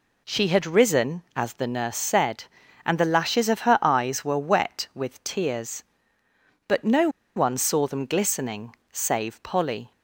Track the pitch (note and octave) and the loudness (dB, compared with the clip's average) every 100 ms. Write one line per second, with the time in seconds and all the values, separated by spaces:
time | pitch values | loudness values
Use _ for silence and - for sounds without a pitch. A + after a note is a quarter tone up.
0 | _ _ - - G3 F#3+ E3 F3 A#3+ D3 | _ _ -8 -2 2 2 4 4 4 4
1 | A#2 F3 _ C3+ A#2 - A#2+ B2 A#2 - | 0 -4 _ -6 -6 -4 -4 -2 -4 -4
2 | - G3+ C3+ A2 - _ _ _ - E3 | 0 2 0 -4 -16 _ _ _ -4 0
3 | E3 E3 D#3+ A#3+ A3 A3 A#3 A#3+ D3+ C3 | 2 2 2 0 0 0 2 4 4 2
4 | B2 C3 C#3+ C#3+ D3 F#3+ - - - - | 0 -4 -4 -4 2 0 0 -6 -10 -6
5 | C3 - - - D#3+ A#2+ A#2 - _ _ | -8 -8 -8 -4 -2 -4 -8 -12 _ _
6 | _ _ _ _ _ _ - G#3 G#3+ C4+ | _ _ _ _ _ _ -2 0 2 2
7 | E4+ - _ G3+ B2+ B2+ - D#3 C#3+ C#3 | 2 -2 _ 0 0 0 0 0 0 -4
8 | C3 E3 G3+ - B2+ G#2 A#2 _ _ - | -2 -2 -2 -4 -6 -8 -12 _ _ -8
9 | - A#2+ A2 - - F#3 D#3 A2 A#2+ _ | -2 -2 -2 -8 -4 -2 -2 -4 -10 _